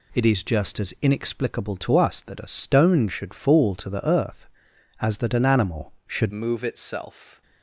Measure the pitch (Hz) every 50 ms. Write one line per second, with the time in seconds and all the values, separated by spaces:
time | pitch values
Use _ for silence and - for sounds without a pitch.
0 | _ _ - 127 110 113 107 95 - - 120 107 98 - - - 101 - - _
1 | - 139 139 135 - - - - 135 127 - 120 104 107 98 95 - - 123 175
2 | 170 - - - - - - - - - - - - - - 135 156 180 185 151
3 | 113 98 - - 107 92 - - - 139 151 165 127 101 92 - - 98 98 98
4 | - 147 175 160 98 - - - - - _ _ _ _ _ _ _ _ _ -
5 | - 113 101 - 120 110 120 120 123 135 135 127 107 92 82 73 - - - _
6 | _ _ - - 120 98 104 104 113 117 120 110 120 120 - - - - 113 92
7 | - - - - - - - _ _ _ _ _